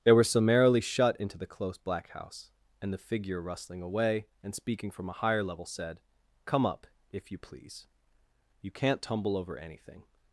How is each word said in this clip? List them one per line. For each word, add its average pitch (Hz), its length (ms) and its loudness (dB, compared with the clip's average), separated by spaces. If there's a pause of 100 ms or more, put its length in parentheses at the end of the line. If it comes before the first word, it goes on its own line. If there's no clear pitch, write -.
They 117 80 8
were 113 120 10
summarily 120 580 6
shut 123 380 2
into 101 160 -6
the 92 100 -10
close - 320 -8
black 87 320 -6
house; - 420 -16 (280)
and 98 140 -4
the 95 40 -6
figure 95 440 -6
rustling 90 400 -10
away, 107 440 -2 (160)
and 101 120 -10
speaking 107 360 -6
from 92 200 -10
a 90 40 -8
higher 110 300 0
level, 87 240 -8
said, 82 340 -10 (440)
'Come 139 200 2
up, 82 220 -4 (240)
if - 220 -12
you 92 60 -10
please; - 480 -20 (760)
you 98 100 -8
can't 135 320 0
tumble 104 340 -2
over 87 220 -6
anything. 80 460 -16 (280)